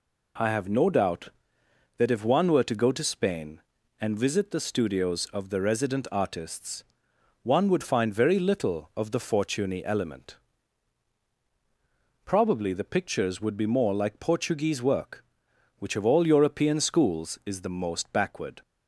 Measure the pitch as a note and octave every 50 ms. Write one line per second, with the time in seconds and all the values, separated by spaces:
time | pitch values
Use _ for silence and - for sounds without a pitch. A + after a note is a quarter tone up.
0 | _ _ _ _ _ _ _ - A2+ A2 A2 G#2+ F2+ F#2+ G#2 A#2+ D#3+ G3 E3 C3
1 | G#2 F2+ F2 - - - _ _ _ _ _ _ _ _ _ _ _ _ _ -
2 | A#2+ A#2 B2 G#2 G#2 A2 B2+ D3+ F3+ F3+ D#3 C3+ A#2 - A#2 G#2 A#2 B2+ C3 -
3 | D#3 - - _ - G2 F2 D#2+ D#2 D2+ D#2 - _ _ _ _ _ _ _ _
4 | A2 G#2+ G#2+ G#2 A#2+ C3+ D3 G3+ G3+ _ - D#3+ - - - C3 A#2 G#2 G2 F#2
5 | F#2 F2+ F2 F2 - - - G2+ G2 F#2+ G2+ F#2+ F#2+ G#2 A2+ A2+ C#3 C3 C3 C3+
6 | B2 - - G2+ F#2+ - - F2+ D#2+ D#2+ - - - - - - - _ _ _
7 | _ _ _ _ _ _ _ _ _ A2 C3+ E3+ G3+ G3+ F3+ D3+ - - C#3 A#2+
8 | A2+ A2 G2 G#2 A#2+ D#3 F#3+ G3+ F3+ F#3 G3+ G3 - G#2 E2+ D#2+ D2+ _ _ G#2+
9 | A2 G#2+ A2 B2 - - A#2 G2+ G2 - - - G2+ F#2+ F#2 F#2 - - G#2+ G#2
10 | F#2 D#2+ C#2 C2 - - - _ _ _ _ _ _ _ _ _ _ _ _ _
11 | _ _ _ _ _ _ _ _ _ _ _ _ _ _ _ _ _ _ _ _
12 | _ _ _ _ _ - - G3+ A#3 A3 F#3 A2 G#2 G2 F#2 F2+ G2+ _ - F#3
13 | F3+ - - B2+ G2 F#2 F#2 - G#2+ A2 G2+ G2+ A2 G#2+ A#2 C3 B2 G#2 G2 G2+
14 | G#2 G#2 - _ - - E3+ E3+ - - E3+ C#3+ D3+ D#3 D3+ B2+ A#2+ C3+ B2+ E2+
15 | - _ - - _ _ _ _ _ _ _ _ _ _ _ _ G2+ G2 - A2
16 | G2+ A2 C3+ E3+ E3+ D#3+ D3+ C#3+ D3 C#3+ - - D3 D3+ D3+ D#3 - - - E3+
17 | C#3 G2+ E2+ D#2+ D#2+ - - - _ G#2 G2 F2+ F2+ F#2+ F2+ F2+ F#2 E2+ E2+ -
18 | - _ - G#2+ G2+ - - - D#2+ C2+ C2 - _ _ _ _ _